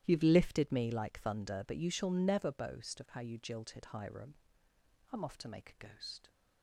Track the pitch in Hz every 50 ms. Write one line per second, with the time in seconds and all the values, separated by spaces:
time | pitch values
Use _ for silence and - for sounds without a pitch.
0 | _ - 175 151 160 160 160 175 180 - - 160 147 - 139 127 117 117 117 113
1 | 107 - - - - 110 104 110 101 101 101 95 104 - - 147 160 175 - -
2 | 196 185 180 180 185 190 196 202 - 156 135 - 117 - 65 - 113 - - -
3 | 120 - - 127 120 117 117 110 - - 117 113 110 - - 127 - - - 107
4 | 101 - - 101 107 135 143 - _ _ _ _ _ _ _ _ _ _ _ _
5 | _ _ - 220 175 135 - - - 120 107 104 - - - _ - 101 104 -
6 | - - - - - - _ _ _ _ _ _